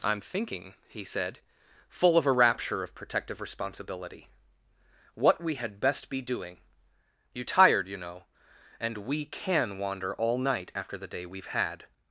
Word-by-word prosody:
"I'm 105 Hz, -1 st, +1 dB
thinking," 200 Hz, -, -5 dB
he -, -, -9 dB
said, -, -, -4 dB, 0.5 s
full 175 Hz, -2 st, +5 dB
of 165 Hz, -, +5 dB
a 135 Hz, -, +6 dB
rapture 120 Hz, -2 st, +4 dB
of -, -, -10 dB
protective -, -, -5 dB
responsibility, 95 Hz, -2 st, -8 dB, 0.8 s
"what -, -, +5 dB
we 165 Hz, -2 st, -1 dB
had 115 Hz, -6 st, -6 dB
best 135 Hz, +4 st, +1 dB
be 135 Hz, -1 st, -3 dB
doing. 120 Hz, -9 st, -6 dB, 0.7 s
You 125 Hz, 0 st, -6 dB
tired, 185 Hz, -, +7 dB
you 100 Hz, 0 st, -7 dB
know. 90 Hz, 0 st, -11 dB, 0.5 s
And 115 Hz, -1 st, -3 dB
we 145 Hz, +8 st, -3 dB
can 145 Hz, -, 0 dB
wander 100 Hz, -1 st, -3 dB
all 115 Hz, +2 st, +1 dB
night 130 Hz, -8 st, -1 dB
after -, -, -6 dB
the -, -, -10 dB
day 90 Hz, -, -7 dB
we've 95 Hz, +1 st, -11 dB
had." -, -, -1 dB
115 Hz, 160 wpm, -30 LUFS, 95-135 Hz, 0.8 s, tired